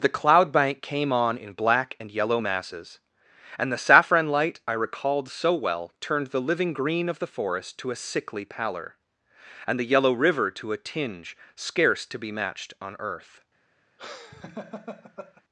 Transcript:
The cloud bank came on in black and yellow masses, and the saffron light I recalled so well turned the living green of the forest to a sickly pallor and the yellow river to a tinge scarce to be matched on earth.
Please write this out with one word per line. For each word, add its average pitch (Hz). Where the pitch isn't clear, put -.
The 139
cloud 160
bank 139
came 143
on 120
in 104
black 113
and 110
yellow 107
masses, 95
and 127
the 120
saffron 160
light 147
I 117
recalled 131
so 170
well 87
turned 147
the 127
living 170
green 160
of 165
the -
forest 95
to 127
a -
sickly -
pallor 98
and 123
the 120
yellow 135
river 127
to 107
a 107
tinge 104
scarce -
to -
be 107
matched 101
on 98
earth. -